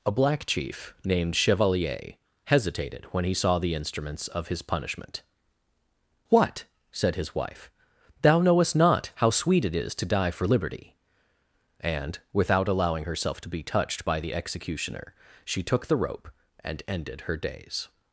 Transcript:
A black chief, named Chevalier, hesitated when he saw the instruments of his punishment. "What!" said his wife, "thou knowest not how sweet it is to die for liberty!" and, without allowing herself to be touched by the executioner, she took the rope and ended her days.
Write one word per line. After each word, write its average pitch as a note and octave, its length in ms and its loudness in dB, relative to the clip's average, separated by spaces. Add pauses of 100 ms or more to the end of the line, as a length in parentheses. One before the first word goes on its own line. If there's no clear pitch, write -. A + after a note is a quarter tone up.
A G#2+ 80 0
black C3+ 360 2
chief, - 480 -6 (100)
named F2 300 2
Chevalier, F#2 800 2 (300)
hesitated F2 640 0
when F#2 120 0
he F#2 120 0
saw F2+ 240 2
the E2+ 160 0
instruments D2+ 540 -6
of - 180 -4
his F2 160 -4
punishment. - 580 -6 (1080)
"What!" - 340 4 (280)
said F2+ 220 0
his D#2+ 220 -6
wife, - 340 -6 (540)
"thou D#3+ 180 6
knowest F3 340 4
not D#3+ 420 4
how A#2 120 4
sweet E3 340 2
it E2+ 120 -2
is C2 200 -2
to - 120 -4
die F#2 240 2
for F2+ 160 -2
liberty!" F#2 500 0 (840)
and, D2 380 -4 (120)
without F#2+ 380 2
allowing F2 340 0
herself E2 380 -4
to - 80 -12
be E2 140 -6
touched - 420 -4
by D#2+ 160 0
the D#2 120 -6
executioner, - 840 -8 (280)
she - 200 -4
took - 240 0
the D#3 100 2
rope - 320 -4 (320)
and D#2 260 -8
ended E2+ 340 -6
her D#2+ 160 -4
days. - 520 -8 (240)